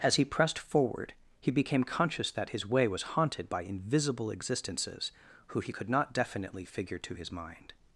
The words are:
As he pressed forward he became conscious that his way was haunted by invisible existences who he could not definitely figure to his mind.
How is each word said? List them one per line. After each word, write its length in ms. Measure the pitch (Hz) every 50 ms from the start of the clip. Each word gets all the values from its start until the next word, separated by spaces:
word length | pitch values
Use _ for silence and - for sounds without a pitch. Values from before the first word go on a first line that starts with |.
As 140 | - 131 -
he 100 | - 135
pressed 340 | - - - 165 156 - -
forward 540 | - - - 151 135 110 - - - - - - - - _ _
he 120 | - 147
became 320 | 127 139 131 - 147 131 127
conscious 480 | - - - 170 160 - - 165 -
that 200 | - 110 98 -
his 160 | - 107 95
way 220 | 98 120 131 127
was 260 | 107 92 - - - -
haunted 340 | 156 160 139 - - 87
by 140 | - 90 90
invisible 680 | 87 95 98 95 95 107 131 156 147 143 127 123 113 107
existences 840 | 101 95 - - 127 - - - 90 - - - - - - - - - - - - - _
who 140 | - - 117
he 100 | - -
could 200 | - - 107 101
not 240 | 123 139 - -
definitely 520 | - 123 120 - - 101 95 - - 95 92
figure 340 | - - - 98 - 92 85
to 160 | - - 90
his 160 | 82 82 -
mind. 420 | 95 85 82 82 85 - - - - _ _ _ _